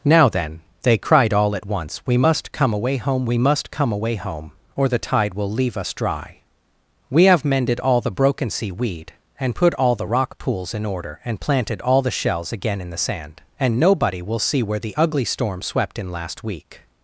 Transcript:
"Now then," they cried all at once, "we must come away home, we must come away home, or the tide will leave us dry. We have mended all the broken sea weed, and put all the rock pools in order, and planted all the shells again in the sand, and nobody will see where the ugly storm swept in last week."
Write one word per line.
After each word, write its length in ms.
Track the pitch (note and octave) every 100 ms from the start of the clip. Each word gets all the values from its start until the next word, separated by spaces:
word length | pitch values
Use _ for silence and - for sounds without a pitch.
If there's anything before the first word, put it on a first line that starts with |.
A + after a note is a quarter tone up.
"Now 240 | C#3+ D#3+ B2+
then," 320 | F#2 D#2 D#2+ _ _
they 160 | B2+ A#2
cried 340 | - D3+ A2+
all 240 | G#2 G#2
at 120 | G#2 G2+
once, 340 | G2 D#2+ - -
"we 100 | B2
must 340 | D3+ D#3 -
come 220 | - C3+
away 240 | G#2 A#2+ C3+
home, 260 | A#2+ C3
we 140 | A#2+ A#2+
must 320 | C3 D3 -
come 240 | - C3+
away 220 | G#2 A2+
home, 360 | A2 G2 D#2+ D#2 - _
or 140 | - C3+
the 80 | A#2
tide 380 | - B2 G#2
will 160 | F#2+ G2+
leave 260 | A2 B2+ G2+
us 160 | F#2
dry. 480 | - G#2+ D2+ D#2+ - _ _ _ _ _ _ _
We 140 | C#3
have 200 | F#3+ F3
mended 340 | C#3+ C3+ B2+ A#2+
all 220 | C3 B2
the 80 | A2+
broken 400 | F#2+ C3+ - A#2+
sea 220 | - G#2
weed, 420 | F2+ A#2 E2+ D#2+ _ _ _
and 140 | B2+
put 220 | - F3
all 200 | - B2+
the 120 | A2+ G2
rock 320 | A#2+ C3 -
pools 360 | - G2 F#2
in 120 | A2 G#2+
order, 340 | F#2 D2+ D#2 B2
and 160 | G#2+
planted 400 | - C#3 A#2 G#2
all 200 | B2+ C3
the 100 | B2+
shells 420 | - A#2+ F2 E2+
again 260 | G#2+ A2 G2+
in 120 | F2+
the 60 | E2
sand, 440 | - F2+ D2+ - - _
and 180 | C3 A#2
nobody 440 | E3 F3+ A2 F2+
will 180 | F2+ A2
see 240 | - C#3
where 160 | G#2 G#2+
the 160 | G#2+ D3
ugly 300 | D#3+ D3 A#2
storm 360 | - A2+ F#2
swept 360 | - C3+ G2+ -
in 120 | F#2+
last 340 | F2 E2+ -
week." 400 | A2+ E2 _ - _ _